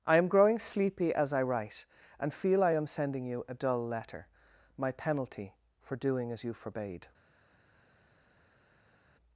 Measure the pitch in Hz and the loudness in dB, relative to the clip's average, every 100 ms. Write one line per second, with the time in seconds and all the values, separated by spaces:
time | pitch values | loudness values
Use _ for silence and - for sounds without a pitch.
0 | - 160 180 196 208 226 - 208 196 - | 6 6 6 6 6 6 0 0 0 2
1 | 165 - 139 139 127 120 107 - - - | 0 2 0 0 0 -2 -4 -12 -16 -20
2 | - - 147 - 190 190 180 156 151 - | -20 -6 -6 -2 2 4 4 2 -2 -4
3 | 143 135 127 123 - 127 135 123 117 113 | -4 -4 -6 -8 -8 -4 -2 -2 -2 -6
4 | - 82 - _ _ - _ - 135 - | -8 -14 -16 _ _ -20 _ -6 -6 -4
5 | 156 147 123 - 98 _ _ _ - 127 | -4 -2 -4 -10 -14 _ _ _ -10 -4
6 | 135 131 120 117 120 113 110 107 101 87 | -2 -2 -4 -6 -8 -8 -10 -8 -8 -10
7 | - _ _ _ _ _ _ _ _ _ | -16 _ _ _ _ _ _ _ _ _
8 | _ _ _ _ _ _ _ _ _ _ | _ _ _ _ _ _ _ _ _ _
9 | _ _ _ | _ _ _